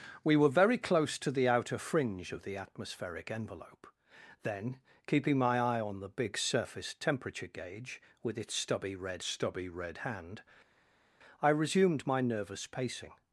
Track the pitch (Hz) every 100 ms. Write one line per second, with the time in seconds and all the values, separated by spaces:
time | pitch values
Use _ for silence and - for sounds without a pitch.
0 | - - 156 151 147 127 202 247 - 170
1 | 147 - 151 135 123 120 - 117 - 170
2 | 123 92 90 98 104 98 95 - 101 -
3 | 92 85 - 110 104 87 - - - _
4 | _ - - - 117 101 117 131 _ _
5 | - 151 151 139 123 123 120 117 104 98
6 | 98 - 113 - - 127 98 - - -
7 | - 139 101 - 90 - 87 101 127 -
8 | _ _ 120 110 104 - - 113 98 95
9 | 92 90 - - 110 92 90 85 87 80
10 | 135 101 85 113 - - _ _ _ _
11 | _ _ - - 147 151 156 190 190 147
12 | - 131 123 110 95 98 - - 123 -
13 | 80 - _